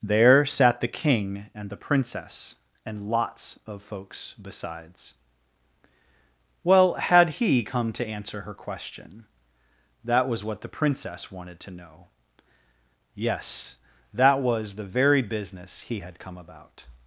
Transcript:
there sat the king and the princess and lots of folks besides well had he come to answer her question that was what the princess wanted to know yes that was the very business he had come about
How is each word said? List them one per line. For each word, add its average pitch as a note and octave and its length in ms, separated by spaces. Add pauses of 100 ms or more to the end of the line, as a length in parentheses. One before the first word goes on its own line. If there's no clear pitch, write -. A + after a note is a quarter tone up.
there A#2 420
sat B2 360
the C3 60
king G2+ 640
and G#2 160
the G2+ 80
princess - 760 (320)
and G#2 220
lots - 580
of G2+ 160
folks - 580
besides E2 720 (1500)
well F#3 320
had F3 340
he D3+ 360
come A2+ 300
to A#2 140
answer G#2 360
her G2 120
question - 720 (800)
that B2 240
was A2 160
what G#2+ 180
the G2 60
princess A2 640
wanted F2+ 280
to G2 120
know F2 340 (1120)
yes - 600 (380)
that C3+ 260
was A2 360
the G#2 80
very C3 380
business G2 680
he A2 120
had F2 200
come F2+ 180
about D#2+ 460 (240)